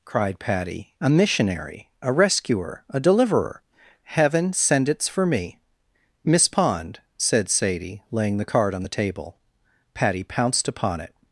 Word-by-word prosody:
cried 95 -3 -3
Patty. 95 +1 -5
"A 130 - +1
missionary! 110 - +1
A 125 - -1
rescuer! 130 - +1
A 135 - -3
deliverer! 205 - +2 0.4
Heaven 165 +4 +1
send 145 -6 +3
it's 150 - 0
for 190 -1 -1
me!" 95 - -3 0.6
"Miss - - +6
Pond," - - -1 0.2
said - - +2
Sadie, 95 +1 -1
laying 105 -3 -2
the 105 - -4
card 100 -3 +1
on 95 0 -6
the 95 - -8
table. 100 -2 -6 0.6
Patty 95 -2 -1
pounced 120 +3 0
upon 95 -8 -3
it. - - -14
110 Hz, 145 wpm, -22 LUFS, 95-150 Hz, 0.6 s, Miss